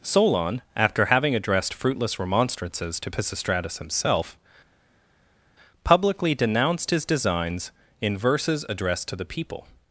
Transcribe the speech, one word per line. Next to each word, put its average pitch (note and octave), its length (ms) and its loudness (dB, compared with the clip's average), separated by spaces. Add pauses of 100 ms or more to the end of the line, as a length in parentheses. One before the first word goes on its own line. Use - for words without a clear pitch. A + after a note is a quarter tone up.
Solon, B2 600 2 (120)
after A2 300 4
having C3 300 4
addressed G2 400 0
fruitless A#2+ 420 -2
remonstrances F#2 840 -2
to - 120 -8
Pisistratus F2+ 720 -4
himself, - 580 -2 (1500)
publicly F3+ 500 4
denounced B2 560 0
his D#3+ 160 0
designs F2 680 0 (300)
in G#2 160 0
verses C#3+ 500 0
addressed F#2 400 -2
to - 80 -8
the F2 80 -6
people. - 420 -8 (240)